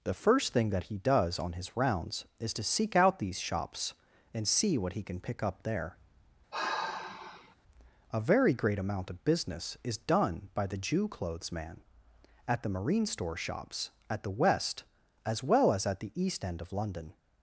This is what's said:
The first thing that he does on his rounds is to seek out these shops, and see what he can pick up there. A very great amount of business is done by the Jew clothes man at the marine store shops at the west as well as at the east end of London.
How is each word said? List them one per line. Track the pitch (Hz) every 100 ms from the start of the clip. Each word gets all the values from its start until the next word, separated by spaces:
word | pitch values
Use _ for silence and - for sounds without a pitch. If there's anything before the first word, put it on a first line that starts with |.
The | 101
first | 92 - 262 -
thing | 127 110
that | 95
he | - 101
does | 131 135 87 -
on | 87
his | 87 85 -
rounds | 131 92 85 - - _
is | 113
to | -
seek | 107 - 214
out | 180 190 185
these | 98 92
shops, | - 85 - - - - _ _ _
and | 117 107
see | - 202 139
what | 90
he | 98
can | 95 90
pick | - 120
up | 107 -
there. | 113 107 80 - - _ _ _ _ - - - - - - - - - - _ _ - - _ _
A | 113
very | 113 233 247
great | 120 113 101
amount | 98 101 92
of | 90
business | - 165 - 85 - -
is | 127 110
done | - 180 143 85 101
by | - 101
the | 98
Jew | 95 165 208
clothes | - 87 82 -
man | 85 80 85 _ - _ - - _ -
at | 120
the | 110
marine | 95 107 220 214
store | - 85
shops | 80 - 80 - - - _ _
at | 107
the | 104
west | 101 180 110 - - - _ _ _
as | - 117
well | 131 240 233
as | 98 104
at | 98
the | 104
east | - 185 -
end | 95 85
of | 90
London. | 98 107 90 80 - _ _